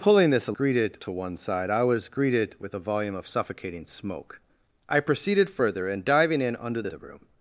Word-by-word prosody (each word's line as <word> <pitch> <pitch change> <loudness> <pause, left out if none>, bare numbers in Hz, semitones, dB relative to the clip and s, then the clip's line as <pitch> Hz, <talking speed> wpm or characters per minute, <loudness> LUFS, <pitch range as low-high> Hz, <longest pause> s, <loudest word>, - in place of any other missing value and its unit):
Pulling 200 -6 +7
this 120 -6 +2
a - - -1
greeted 120 -2 +1
to 95 - -9
one 90 -1 -6
side 95 +2 -3
I 120 +4 +3
was 120 -3 +1
greeted 125 -7 0
with 100 0 -11
a - - -4
volume 105 0 -2
of 90 - -9
suffocating 85 -4 -6
smoke. - - -10 0.5
I 145 - +4
proceeded 185 +7 +3
further, 100 - -1
and 95 0 -4
diving 155 +2 +5
in 120 -2 -1
under 120 -1 -5
the 100 -3 -5
the - - -13
room. - - -19
115 Hz, 210 wpm, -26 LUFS, 100-140 Hz, 0.5 s, Pulling